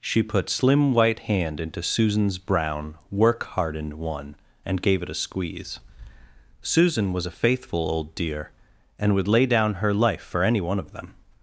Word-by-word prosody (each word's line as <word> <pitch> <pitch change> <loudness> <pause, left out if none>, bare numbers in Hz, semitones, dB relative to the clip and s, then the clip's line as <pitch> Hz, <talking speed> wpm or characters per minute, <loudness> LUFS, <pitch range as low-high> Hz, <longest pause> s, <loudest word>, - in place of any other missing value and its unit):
She 115 - +2
put 105 -4 -2
slim 135 +7 +4
white 115 -1 +4
hand 85 -8 -2
into 80 +1 -6
Susan's 105 -2 +1
brown, 75 -4 -2 0.2
work 115 +4 +3
hardened 80 -4 -4
one 75 -2 -7 0.3
and 95 -1 -2
gave 95 -3 +2
it - - -8
a - - -6
squeeze. 90 -4 -5 0.8
Susan 155 - +3
was 90 -1 -2
a - - -8
faithful 115 0 0
old 80 -1 -3
dear 75 -3 -5 0.5
and 105 0 +2
would 95 -1 0
lay 115 +5 +5
down 110 -4 +2
her 105 +2 0
life 110 +1 +2
for 90 - -2
any 110 +1 +3
one 95 +3 -2
of - - -10
them. - - -13
95 Hz, 175 wpm, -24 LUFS, 80-110 Hz, 0.8 s, lay